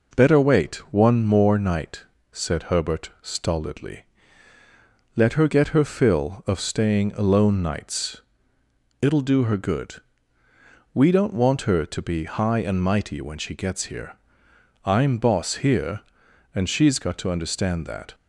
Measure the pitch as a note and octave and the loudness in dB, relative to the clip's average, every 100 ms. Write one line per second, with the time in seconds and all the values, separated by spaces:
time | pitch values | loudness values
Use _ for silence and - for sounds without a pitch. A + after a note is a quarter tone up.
0 | _ - C3 D3+ C#3 A#2 D2+ - - G2+ | _ 2 6 6 6 4 2 -10 -4 4
1 | A2+ A#2+ G#2+ G#2 G2+ G#2 G2 E2 C#2+ - | 4 4 4 4 4 4 0 -2 -4 -14
2 | - _ _ - - E2 - F2 D#2+ D#2 | -20 _ _ -12 -4 -4 0 -2 0 -6
3 | - _ - - - D#2+ D#2 - G1+ G1+ | -8 _ -12 -6 -4 -4 -6 -10 -14 -16
4 | _ _ _ _ - _ _ _ _ _ | _ _ _ _ -20 _ _ _ _ _
5 | _ - A2+ - D#3 C#3+ D3 D#3 C#3+ - | _ 0 2 4 2 2 2 0 0 2
6 | B2 D#2+ D2 G2 - F#2+ - - G#2+ G#2 | 2 2 -2 -6 -4 -4 -4 -2 0 2
7 | G2+ - G2+ G2+ G#2+ G2 E2+ D2 - - | 0 0 2 4 4 2 -2 -6 -10 -10
8 | - - _ _ _ _ _ _ _ _ | -10 -12 _ _ _ _ _ _ _ _
9 | C3+ D3+ C3 C3+ A2+ G2+ G2 D2 A#1+ - | 0 0 2 0 2 -2 -2 -6 -6 -18
10 | _ _ _ _ _ _ _ _ _ - | _ _ _ _ _ _ _ _ _ 2
11 | D3 F#3 G3+ A#2 B2+ C3+ - F2 D2+ - | 4 4 0 0 0 2 0 0 -2 -8
12 | F2+ E2+ D#2 - A2 A#2 G2+ F#2 F2+ G2+ | -6 -6 -4 -2 -2 0 -2 -2 0 -2
13 | - C#2+ C#2 D#2 - D#2 F#2+ F#2 - A#1 | -4 -10 -10 -12 -12 -6 -6 -6 -10 -10
14 | - - _ _ _ _ _ _ - G2+ | -12 -18 _ _ _ _ _ _ 0 2
15 | C#3 A#2 A#2+ F#2+ - - C#3 A2 C#2+ G#2 | 2 2 2 0 -2 -2 0 0 -2 -8
16 | _ _ _ _ _ G2+ F#2 - D3+ - | _ _ _ _ _ -4 -4 2 2 2
17 | F2+ F2 F#2+ F2 E2 - F#2+ E2+ D#2 A1 | -6 -4 -4 -4 -6 -4 -4 -4 -6 -12
18 | - - | -14 -20